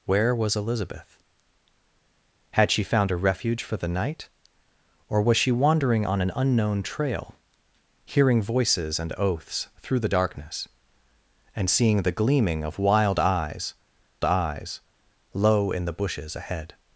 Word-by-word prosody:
Where 110 +6 +3
was 110 -2 0
Elizabeth? 105 -2 -5 1.3
Had - - +4
she 105 - +3
found 100 -2 +1
a - - +1
refuge 95 +6 -1
for 110 - -5
the 85 - -5
night? 105 - -4 0.8
Or 105 - +2
was 115 +2 +4
she 125 +2 +4
wandering 130 -4 +3
on 95 0 0
an 90 0 0
unknown 115 -6 +1
trail, 140 +5 -4 0.7
hearing 130 -5 +4
voices 100 -9 +1
and 80 -1 -5
oaths 90 -5 -2
through 130 - -1
the 110 -3 -1
darkness, 90 -6 -2 0.9
and 95 -2 0
seeing 110 -2 +4
the 90 0 0
gleaming 110 - +1
of 75 - -7
wild 100 -1 +3
eyes 85 -6 0 0.5
eyes 85 -5 -1 0.5
low 105 0 +3
in 90 -1 -3
the 85 - -3
bushes 85 -4 -5
ahead? 80 -3 -8
100 Hz, 140 wpm, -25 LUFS, 90-115 Hz, 1.3 s, Had